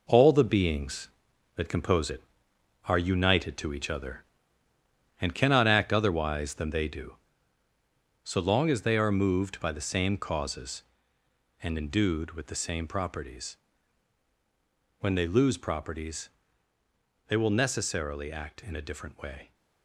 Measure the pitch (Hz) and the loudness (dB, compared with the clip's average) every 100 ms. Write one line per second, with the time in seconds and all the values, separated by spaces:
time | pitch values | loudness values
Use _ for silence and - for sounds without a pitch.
0 | - 117 143 143 113 104 90 76 69 - | 8 8 10 8 4 4 2 0 -4 -10
1 | - _ _ _ _ - 82 90 76 87 | -14 _ _ _ _ -8 -4 -4 2 2
2 | 73 - _ _ _ _ _ _ - 90 | 2 -8 _ _ _ _ _ _ -2 0
3 | 87 92 92 92 80 73 80 71 - 73 | 2 2 4 4 2 -8 -8 -6 -6 -6
4 | 65 65 _ _ _ _ _ _ _ _ | -8 -12 _ _ _ _ _ _ _ _
5 | _ _ 92 - 135 135 110 107 101 107 | _ _ -4 0 4 4 6 4 4 2
6 | 104 82 78 76 73 - 80 80 78 71 | 2 0 -2 -2 -6 -6 -4 -2 -4 -6
7 | - - _ _ _ _ _ _ _ _ | -14 -18 _ _ _ _ _ _ _ _
8 | _ _ - 101 87 110 160 120 113 110 | _ _ -4 0 2 2 2 0 0 2
9 | 107 98 98 92 98 - 82 76 - 95 | 2 2 2 2 -2 -4 -6 -6 -4 -2
10 | 92 98 - 80 69 - 64 - _ _ | -2 -2 -2 -4 -4 -8 -12 -14 _ _
11 | _ _ _ _ _ _ 90 80 73 101 | _ _ _ _ _ _ -6 -4 -2 2
12 | 101 80 82 80 - - - 85 80 98 | 2 0 -4 -10 -10 -8 -6 -6 -4 -4
13 | 87 - 65 62 - - _ _ _ _ | -4 -8 -12 -12 -14 -16 _ _ _ _
14 | _ _ _ _ _ _ _ _ _ _ | _ _ _ _ _ _ _ _ _ _
15 | 101 92 85 104 135 98 - 78 80 80 | 0 0 2 2 2 0 -4 -6 -6 -8
16 | 80 80 - _ _ _ _ _ _ _ | -8 -10 -14 _ _ _ _ _ _ _
17 | _ _ _ 107 110 104 135 117 - 92 | _ _ _ 0 2 2 0 -2 -4 -4
18 | 73 73 73 78 78 - - 78 76 85 | -4 -6 -8 -8 -10 -12 -10 -10 -8 -10
19 | 78 - 73 67 - _ _ _ | -12 -12 -12 -12 -18 _ _ _